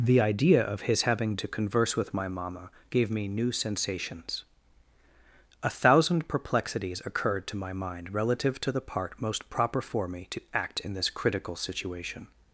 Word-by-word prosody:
The 125 +1 +7
idea 105 - +6
of 100 -1 -4
his 115 -3 +3
having 115 -3 +1
to 95 - -4
converse 110 +2 +1
with - - -1
my 95 -1 -2
mamma 90 0 -8 0.2
gave 120 -3 +3
me 105 -2 -2
new 115 +5 0
sensations. 95 -6 -2 1.2
A - - +1
thousand 160 0 +6
perplexities 115 -9 -1
occurred 100 -2 -1
to 105 - -6
my 95 -1 -6
mind 90 -1 -7
relative 125 +5 +1
to 135 - 0
the 130 - -2
part 95 -3 -5
most 110 -1 -3
proper 115 +3 +1
for 110 -5 -3
me 90 +1 -9
to - - -7
act - - -1
in 100 - -8
this 95 -2 +1
critical - - -2
situation. 90 -2 -5
105 Hz, 170 wpm, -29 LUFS, 95-120 Hz, 1.2 s, The